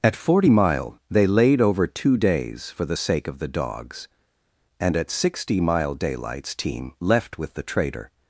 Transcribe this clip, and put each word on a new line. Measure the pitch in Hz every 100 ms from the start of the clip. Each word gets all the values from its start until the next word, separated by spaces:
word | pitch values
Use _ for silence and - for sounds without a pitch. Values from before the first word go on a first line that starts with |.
At | 113
Forty | - - 185 185
Mile | 107 92 69 60 - _
they | 104 95
laid | 104 123 139
over | 107 95 85
two | - 139
days | 123 101 80 58 57 -
for | -
the | 78
sake | 82 - 80 78
of | 69
the | 73
dogs, | 80 64 55 60 - - _ _ _ _ _ _ _
and | 90 82
at | 82
Sixty | - 180 - - 95
Mile | 85 85 73 71
Daylight's | 82 64 58 67 -
team | - 71 60 65 _
left | 87 117 - -
with | 78
the | -
trader. | - - 73 60 53 _